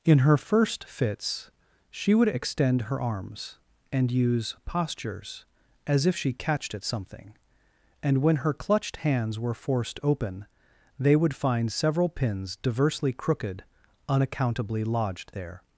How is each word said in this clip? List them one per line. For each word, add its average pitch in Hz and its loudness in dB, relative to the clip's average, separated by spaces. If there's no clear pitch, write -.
In 151 8
her 147 6
first - 0
Fits, - -6
she - 2
would 226 4
Extend 127 0
her 127 -4
Arms, 107 -8
and 127 2
use 120 0
Postures, 113 -6
as 143 2
if 180 4
she - -2
catched - -4
at 104 -10
something, 107 -8
and 139 2
when 156 4
her 143 0
Clutched - -2
Hands 113 0
were 117 -2
forced - -2
open, 104 -2
they 143 4
would 156 2
find 117 0
several 160 0
Pins 98 -2
diversely 135 0
Crooked, 104 -4
unaccountably 120 0
lodged 110 -4
there. 87 -10